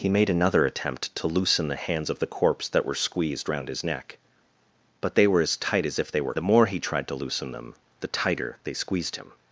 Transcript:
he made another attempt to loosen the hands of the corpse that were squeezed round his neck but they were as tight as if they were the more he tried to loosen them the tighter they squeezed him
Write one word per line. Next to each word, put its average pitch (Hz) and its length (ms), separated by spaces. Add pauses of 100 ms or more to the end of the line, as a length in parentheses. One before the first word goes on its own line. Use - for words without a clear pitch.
he 98 80
made 101 220
another 87 340
attempt - 520
to - 100
loosen 85 400
the 71 80
hands 78 340
of 76 80
the - 80
corpse - 420
that - 200
were 69 80
squeezed 76 520
round 71 200
his 65 160
neck 73 340 (840)
but - 140
they 104 140
were 92 140
as - 160
tight 92 280
as 73 140
if 78 100
they 78 120
were 65 120
the 80 140
more 113 160
he 95 160
tried 73 280
to 73 60
loosen 67 380
them 58 240 (240)
the - 80
tighter 65 560
they 71 80
squeezed - 440
him - 160 (200)